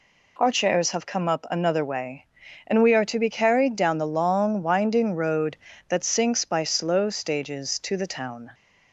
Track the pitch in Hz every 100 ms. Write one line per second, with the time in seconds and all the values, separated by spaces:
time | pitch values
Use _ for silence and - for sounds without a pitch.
0 | _ _ _ - 254 240 202 180 170 180
1 | - 190 170 160 - 175 175 160 143 135
2 | 127 131 _ _ - - - 220 233 220
3 | 214 233 220 - 220 240 269 208 170 160
4 | 156 156 175 190 208 214 165 185 214 226
5 | 226 165 160 156 156 - - - _ 180
6 | - - 233 233 - 165 156 - 160 180
7 | 208 202 - 147 143 143 135 - - 190
8 | 190 - 131 120 120 - _ _ _